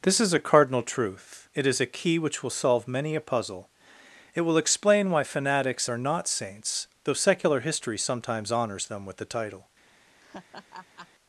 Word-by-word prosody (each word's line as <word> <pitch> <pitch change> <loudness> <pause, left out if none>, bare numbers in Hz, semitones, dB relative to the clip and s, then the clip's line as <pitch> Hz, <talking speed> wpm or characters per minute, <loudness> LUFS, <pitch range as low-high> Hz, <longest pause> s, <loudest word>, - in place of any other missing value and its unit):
This 190 +3 +5
is 215 -7 +3
a 155 - +5
cardinal 135 -6 +5
truth; 95 -4 -6
it 145 -2 0
is 130 0 +3
a 130 - +2
key 165 +7 -1
which 150 -3 -3
will 125 - -5
solve 120 +1 +1
many 135 +5 -3
a 155 - -2
puzzle. 100 -9 -5 0.6
It 170 - -1
will 165 -1 +2
explain 205 +4 +4
why 150 -3 +3
fanatics 140 -3 -1
are 120 - -3
not 135 +5 -2
Saints, 100 +3 -2 0.2
though - - 0
secular 165 -8 +3
history 155 -9 -3
sometimes 115 -2 -3
honors 115 -5 -2
them 100 -2 -11
with 95 -1 -14
the - - -9
title. 105 -5 -8
130 Hz, 170 wpm, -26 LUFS, 115-155 Hz, 0.6 s, This